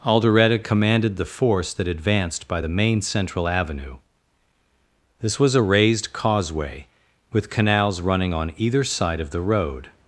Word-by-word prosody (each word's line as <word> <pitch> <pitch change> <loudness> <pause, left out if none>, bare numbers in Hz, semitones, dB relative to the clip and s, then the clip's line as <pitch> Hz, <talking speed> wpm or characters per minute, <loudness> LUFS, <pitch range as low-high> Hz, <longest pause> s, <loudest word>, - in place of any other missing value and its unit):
Alderete 115 -1 +4
commanded 110 -1 +1
the 95 - -3
force 100 -8 -1
that 100 - -4
advanced 90 +1 -2
by 85 - -3
the 80 -1 -4
main 105 +5 +1
central 95 -4 -3
avenue. 75 -8 -4 1.2
This 110 +6 -2
was 140 -1 +4
a 130 - +6
raised 105 +2 +3
causeway, 80 -10 -3 0.5
with - - -1
canals 105 -4 +1
running 95 -1 0
on 80 0 -4
either 130 +5 0
side 85 -10 -1
of 80 -3 -7
the 85 - -5
road. 85 -10 -2
100 Hz, 150 wpm, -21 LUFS, 85-110 Hz, 1.2 s, a